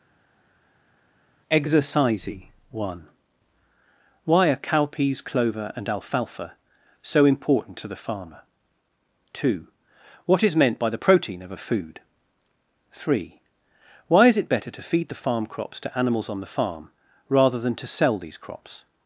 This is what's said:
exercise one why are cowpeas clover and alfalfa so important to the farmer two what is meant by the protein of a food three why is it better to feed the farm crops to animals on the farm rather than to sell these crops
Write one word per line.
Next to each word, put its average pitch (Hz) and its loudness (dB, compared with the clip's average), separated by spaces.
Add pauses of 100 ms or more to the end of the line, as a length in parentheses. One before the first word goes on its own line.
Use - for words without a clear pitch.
(1500)
exercise 139 0 (240)
one 92 -8 (1200)
why 170 4
are 131 2
cowpeas 143 -2
clover 110 -2
and 107 -6
alfalfa 104 -6 (480)
so 147 6
important 135 2
to - -12
the 98 -8
farmer 95 -10 (920)
two 104 -2 (580)
what 185 4
is 175 2
meant 127 4
by 113 -2
the 110 -4
protein 110 2
of 92 -16
a 95 -10
food 85 -6 (920)
three 101 -4 (680)
why 202 6
is 226 4
it - -4
better 117 -2
to - -16
feed - -2
the - -10
farm 117 -4
crops - -10
to - -6
animals 120 0
on 101 -8
the 95 -10
farm 85 -6 (380)
rather 135 4
than 117 -2
to 123 -12
sell 123 0
these 85 -12
crops - -18 (220)